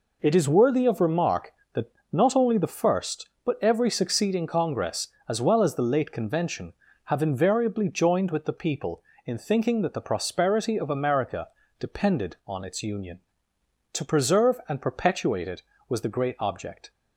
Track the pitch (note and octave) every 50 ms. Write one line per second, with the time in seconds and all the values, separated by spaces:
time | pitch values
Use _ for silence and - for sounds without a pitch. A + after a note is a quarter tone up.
0 | _ _ _ _ - D3+ D3+ F#3 D3 C#3 D3 F#3+ A#3 C#4 A#3+ B3+ B3 B3 G3+ -
1 | F3+ D#3+ D#3+ F3 E3+ A#2 F2 F2 - - _ _ _ _ _ B2 A2+ _ _ _
2 | _ _ - D3+ A3+ C4 - C4 B3+ B3 A#3 G#3+ E3 - - - - G#3+ A#2 F2+
3 | - - - - - _ _ _ _ E3 - - - A3 A#3 A3 B3 A3 - -
4 | F#3+ - - - G#3+ G3 F#3 F3+ E3 D3 - E3 E3 E3 C#3 A2+ F2+ E2 - -
5 | - - _ _ _ - A#2+ A2 A#2+ D#3+ A3 A3+ G#3 D#3 - - B2 A#2 C3 D#3
6 | D3 - - - A2+ G#2 C#3+ E3 F3 - - - F2+ E2+ - _ _ _ _ _
7 | _ - D#3 C3+ D#3 D#3+ C#3 A#2 D#3+ F#3+ G#3 A#3 A#3+ A3 F#3 A3 G#3 E3 - -
8 | E3 E3+ F3+ F#3 F#3+ F3+ D#3 D3+ - - D3+ _ - E3 C#3+ - - F2 E2 _
9 | _ _ _ _ _ - A#2+ A2+ - - G#3 A3+ G#3+ A#3+ A#3 A3 F#3 D3+ - B2
10 | - - A2+ G#2 - - - - E3+ F#3+ G#3 A3 G#3+ - A3 G3+ - C#3 C#3+ C#3
11 | C#3+ D3 C#3+ C3+ A#2+ - - F2 - - _ _ _ _ _ _ - - _ -
12 | - G3+ F#3 C3 G2 F2 - _ _ - G2 F#2 F#2+ F#2+ - - - G#2+ G#2 G2+
13 | F#2+ F2 E2+ F#2 _ _ _ _ _ _ _ _ _ _ _ _ _ _ - -
14 | D3+ - - D3+ C3 A#2 F3+ G#3 A#3 B3+ B3 - - - D3 C3+ - C#3 - -
15 | - F3+ - - - D3+ A2 F#2 E2 F#2 F2+ - _ _ _ _ _ _ B2+ A2
16 | - A2+ - B2 B2+ B2+ - - A2 G2+ F#2 - - F2 - _ - - _ _
17 | _ _ _